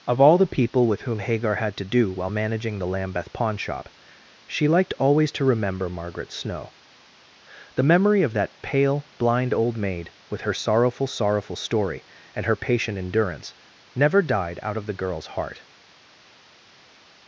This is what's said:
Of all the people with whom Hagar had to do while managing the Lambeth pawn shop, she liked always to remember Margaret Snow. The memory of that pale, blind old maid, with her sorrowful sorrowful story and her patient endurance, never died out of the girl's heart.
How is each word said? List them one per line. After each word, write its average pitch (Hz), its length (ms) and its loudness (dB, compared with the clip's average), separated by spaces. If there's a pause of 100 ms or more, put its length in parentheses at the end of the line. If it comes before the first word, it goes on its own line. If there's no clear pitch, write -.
Of 123 120 0
all 151 200 8
the 190 80 4
people 123 400 2
with 107 140 0
whom 113 180 -4
Hagar 110 360 -2
had 107 220 -4
to 101 80 -6
do 107 260 2
while 92 200 -4
managing 107 500 -4
the 90 80 -2
Lambeth 92 460 -4
pawn 110 240 -2
shop, 67 320 -8 (580)
she - 180 -2
liked 170 320 2
always 147 360 4
to 139 100 -4
remember 98 460 0
Margaret 85 420 -8
Snow. 87 400 -8 (1040)
The 135 80 2
memory 196 380 4
of 120 100 0
that 107 300 -4
pale, 139 560 0
blind 120 360 0
old 113 220 0
maid, 92 380 -6 (160)
with 104 120 -6
her 104 120 -2
sorrowful 120 540 0
sorrowful 104 500 -2
story 95 480 -2 (280)
and 98 120 -6
her 107 100 2
patient 113 420 -2
endurance, 92 560 -2 (400)
never 151 280 4
died 95 400 -2
out 104 160 -6
of 104 80 -6
the 104 80 -6
girl's 90 420 -6
heart. - 280 -8 (1600)